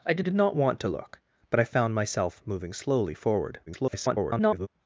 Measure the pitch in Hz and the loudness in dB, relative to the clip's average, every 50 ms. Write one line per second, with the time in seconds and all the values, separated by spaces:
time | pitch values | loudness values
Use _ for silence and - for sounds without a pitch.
0 | _ - 165 175 180 180 185 202 202 202 - 151 139 131 120 - - 101 80 - | _ -2 -2 0 0 0 2 2 2 2 4 2 2 2 2 0 -2 -4 -4 -4
1 | - - - _ _ _ _ _ _ _ - 117 117 - - 127 117 113 110 110 | -8 -14 -20 _ _ _ _ _ _ _ 2 2 2 2 2 0 2 2 0 0
2 | 107 - - 110 92 87 - - _ 113 101 92 87 85 - - - 139 139 127 | -2 -2 0 -2 -2 -2 -4 -8 _ -6 -6 -4 -6 -8 -10 -8 -2 0 0 2
3 | 104 82 76 - - 117 107 98 73 - - - _ 82 85 - 131 131 - - | 0 -2 -4 -2 0 0 0 0 0 -4 -8 -14 _ -16 -6 -4 -4 -2 -2 -2
4 | - 127 - 101 92 69 - - 214 214 214 - 185 - _ _ _ | -2 0 0 0 0 0 0 2 2 2 2 0 -6 -10 _ _ _